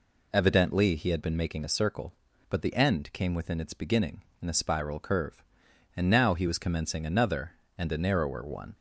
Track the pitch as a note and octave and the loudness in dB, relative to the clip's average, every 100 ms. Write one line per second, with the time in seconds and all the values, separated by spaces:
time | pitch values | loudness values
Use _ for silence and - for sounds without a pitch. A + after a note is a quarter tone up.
0 | _ _ _ G2+ F#2 F#2+ F2+ F#2 G2+ D#2 | _ _ _ 4 6 6 4 4 2 2
1 | F2+ E2 E2 E2 E2 D#2+ D2+ - G#2+ - | 0 0 0 -2 -2 -4 -4 0 0 -2
2 | - _ _ _ _ F#2+ G2+ - C#3+ E2+ | -12 _ _ _ _ -2 0 2 2 2
3 | C#2+ - F#2 F2 - E2 D#2 - D#2+ A2+ | -4 -4 -2 -2 -2 -4 -4 -8 0 0
4 | D#2 D#2+ - _ F2 D#2+ - D#2 D2+ D2 | 0 -6 -20 _ -4 -4 -2 -2 -2 -6
5 | - F#2+ D2 - _ _ _ _ _ - | -2 -2 -2 -10 _ _ _ _ _ -2
6 | F2+ A#2 A#2+ E2+ F2+ E2 F2+ E2 E2 E2 | 4 4 4 2 0 -2 -2 -2 -2 -4
7 | D#2 F#2+ A#2 D2 C#2+ - _ - E2 D#2 | -2 2 2 0 -4 -14 _ -6 -4 0
8 | F#2 F#2+ D2 B1 C#2+ G#1 G1+ - | 0 0 0 -4 -8 -10 -12 -16